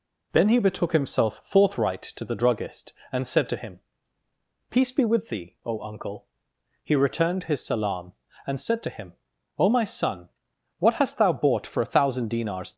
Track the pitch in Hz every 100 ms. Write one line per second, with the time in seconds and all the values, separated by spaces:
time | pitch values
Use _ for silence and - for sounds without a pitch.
0 | _ _ _ 147 208 240 190 - 170 156
1 | 135 - 110 - - 196 196 - 101 95
2 | - - 107 110 120 113 87 - - -
3 | - 127 131 156 139 120 107 90 _ _
4 | _ _ _ _ _ _ _ 247 262 -
5 | 233 226 - 104 87 _ - 110 110 107
6 | 104 107 _ _ _ _ _ _ - 147
7 | 135 - 165 185 - 147 - 117 107 92
8 | 87 _ _ - - 139 - 226 - -
9 | 92 _ _ _ _ - 185 240 220 -
10 | 147 92 87 _ _ _ _ _ 196 -
11 | 262 - 202 135 143 113 - - 113 156
12 | 139 123 113 117 110 92 -